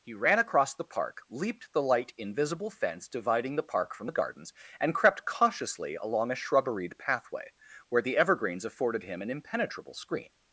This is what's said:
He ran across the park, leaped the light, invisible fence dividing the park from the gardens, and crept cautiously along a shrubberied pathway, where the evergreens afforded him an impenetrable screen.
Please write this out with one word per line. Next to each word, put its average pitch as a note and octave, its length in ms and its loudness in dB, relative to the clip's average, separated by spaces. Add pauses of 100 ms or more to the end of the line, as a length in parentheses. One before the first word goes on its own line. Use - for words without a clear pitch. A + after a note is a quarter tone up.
He A#2 120 -12
ran D3+ 240 4
across D3+ 340 2
the - 100 -8
park, - 460 -4
leaped F3 440 -6
the D3+ 80 2
light, B2+ 360 2
invisible D3 540 -4
fence F2+ 360 -4
dividing A#2+ 480 0
the D3+ 140 -2
park F2+ 240 0
from G#2+ 140 -8
the D#3+ 80 -6
gardens, D2 400 -2 (260)
and D#3+ 160 0
crept - 300 4
cautiously G2 720 -2
along A2+ 340 0
a C3 60 -2
shrubberied A#2+ 640 0
pathway, - 520 -6 (380)
where A#2+ 140 4
the B2 140 0
evergreens A2+ 480 2
afforded A2+ 380 -2
him F2+ 180 -8
an G#2+ 100 -6
impenetrable - 640 -6
screen. - 360 -8 (220)